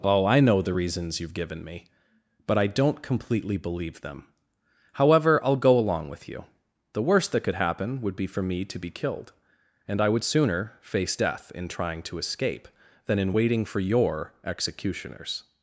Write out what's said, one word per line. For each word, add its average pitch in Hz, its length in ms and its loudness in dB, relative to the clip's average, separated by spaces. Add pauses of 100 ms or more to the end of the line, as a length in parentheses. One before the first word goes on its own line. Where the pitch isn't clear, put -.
Oh 98 220 4
I 117 140 6
know 110 240 6
the 92 100 -2
reasons 87 480 -2
you've 85 140 -8
given 82 320 -8
me, 85 220 -16 (600)
but 107 100 2
I 101 100 4
don't 135 360 0
completely 104 540 -2
believe 87 440 -6
them. 71 280 -12 (640)
However, 156 520 4
I'll 139 120 2
go 127 200 6
along 85 320 0
with - 200 -14
you. - 160 -12 (480)
The 107 100 -2
worst 180 300 2
that 120 100 0
could 98 140 -2
happen 98 440 -2
would 98 140 -4
be 95 120 -4
for 95 160 -4
me 92 220 -2
to 95 140 -10
be 87 120 -8
killed, - 420 -8 (560)
and 101 120 -2
I 104 80 4
would 113 160 2
sooner 110 560 0
face - 360 -2
death - 400 -4
in 90 140 -8
trying 82 360 -6
to 87 140 -8
escape 80 500 -6 (380)
than 104 120 0
in 95 160 0
waiting 113 340 2
for - 140 -4
your 92 540 0 (100)
executioners. - 1000 -8 (180)